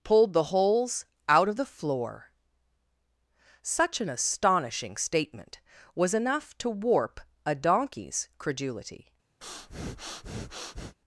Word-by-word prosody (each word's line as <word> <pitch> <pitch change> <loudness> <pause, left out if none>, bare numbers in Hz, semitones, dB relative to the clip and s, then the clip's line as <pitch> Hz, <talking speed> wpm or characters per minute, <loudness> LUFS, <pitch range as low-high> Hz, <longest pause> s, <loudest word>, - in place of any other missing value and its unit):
Pulled 220 -2 +6
the 165 -2 +2
holes 210 +6 +2 0.2
out 165 +7 +7
of 210 - -3
the 275 - -2
floor! 135 - -6 1.3
Such 330 -3 +1
an 225 - -3
astonishing 130 - +1
statement 160 +5 -3 0.3
was 180 +4 +1
enough 260 +7 -1
to 240 - -2
warp 225 +2 0 0.2
a 150 - 0
donkey's 170 - 0
credulity. 135 -7 -7
185 Hz, 100 wpm, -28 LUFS, 150-230 Hz, 1.3 s, out